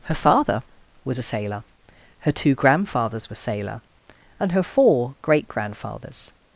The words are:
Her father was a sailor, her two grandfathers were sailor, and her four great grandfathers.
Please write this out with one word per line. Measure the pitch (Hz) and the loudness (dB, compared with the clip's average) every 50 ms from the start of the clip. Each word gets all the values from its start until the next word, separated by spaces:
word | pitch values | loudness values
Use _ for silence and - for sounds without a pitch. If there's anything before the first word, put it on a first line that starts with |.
| - | -4
Her | - 160 | -4 -6
father | - - 151 185 269 302 - 104 107 - _ _ _ - _ _ - _ | 2 4 4 4 4 4 2 -2 -4 -4 _ _ _ -20 _ _ -12 _
was | 135 127 | -4 -4
a | 123 117 | -2 -2
sailor, | - - 107 104 101 104 104 - _ _ _ _ - _ _ _ _ _ _ | -2 -4 -4 -4 -4 -6 -8 -10 _ _ _ _ -20 _ _ _ _ _ _
her | - 151 | -2 -2
two | - - - 151 135 | -2 2 2 2 2
grandfathers | - - 131 139 175 202 - - 131 113 110 110 110 - - | 4 4 4 4 4 0 -2 -2 -2 -2 -2 -2 -6 -6 -4
were | 107 | -6
sailor, | - - - 107 104 101 101 107 110 _ _ _ _ _ - - _ _ _ _ - | -6 -4 -4 -4 -4 -6 -8 -8 -12 _ _ _ _ _ -20 -20 _ _ _ _ -6
and | 208 190 | -4 0
her | 170 196 180 | 0 0 -2
four | - - 277 277 233 156 123 120 131 139 _ | 2 2 6 6 6 6 4 0 -2 -6 _
great | - - 156 151 - | 0 2 2 2 0
grandfathers. | _ - 117 107 104 104 - - 107 107 - - - - - - - _ _ _ _ _ | _ -6 -6 -6 -6 -8 -10 -10 -10 -10 -10 -12 -8 -4 -4 -4 -4 _ _ _ _ _